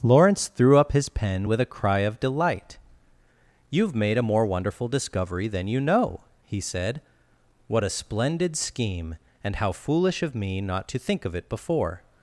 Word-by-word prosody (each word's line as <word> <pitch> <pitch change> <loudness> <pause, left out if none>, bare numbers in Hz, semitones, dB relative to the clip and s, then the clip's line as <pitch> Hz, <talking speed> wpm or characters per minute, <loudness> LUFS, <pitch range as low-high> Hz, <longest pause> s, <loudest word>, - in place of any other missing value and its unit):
Lawrence 160 +12 +7
threw 135 +3 +7
up 145 - +3
his 140 -1 +3
pen 100 -4 -3
with 110 +1 +1
a 125 - +3
cry 100 -4 0
of 105 +4 -1
delight 130 - -1 0.9
"You've 190 - +1
made 105 +1 +2
a 125 - +3
more 110 0 +3
wonderful 100 +5 -3
discovery 95 -6 -3
than 95 -3 -4
you 125 +5 0
know," 210 - +2 0.3
he 100 -2 -5
said. 90 0 -4 0.7
"What 115 0 +1
a 100 - 0
splendid 155 - -2
scheme, 90 - -3 0.3
and 100 0 -4
how 100 -4 -1
foolish 175 - 0
of 155 -6 -2
me 95 -3 -4
not 95 -1 -4
to 130 - -4
think 200 +8 -3
of 95 -2 -5
it 90 - -7
before. - - -3
110 Hz, 175 wpm, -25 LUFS, 95-140 Hz, 0.9 s, Lawrence